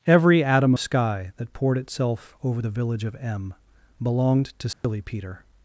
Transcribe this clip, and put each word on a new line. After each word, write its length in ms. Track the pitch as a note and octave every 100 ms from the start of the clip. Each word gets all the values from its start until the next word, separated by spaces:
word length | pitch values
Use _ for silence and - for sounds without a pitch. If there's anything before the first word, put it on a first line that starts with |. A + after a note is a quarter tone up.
| -
Every 360 | E3+ E3+ E3+
atom 300 | C3+ C3+ C3+ B2+
sky 540 | - C3 A2+ G2+ F#2 -
that 160 | A#2
poured 240 | - C3+ B2+
itself 580 | C3 - B2 A2+ - _
over 200 | C3 A#2
the 80 | A2+
village 340 | G#2+ A#2 A2+
of 140 | A2 -
M 380 | A#2+ G#2 F#2+ - _ _ _ _
belonged 560 | A#2+ B2 C3 C3 C3+ _
to 100 | A#2+
Silly 320 | - A#2+ G#2+
Peter. 420 | - G#2+ G2 F2+ _ _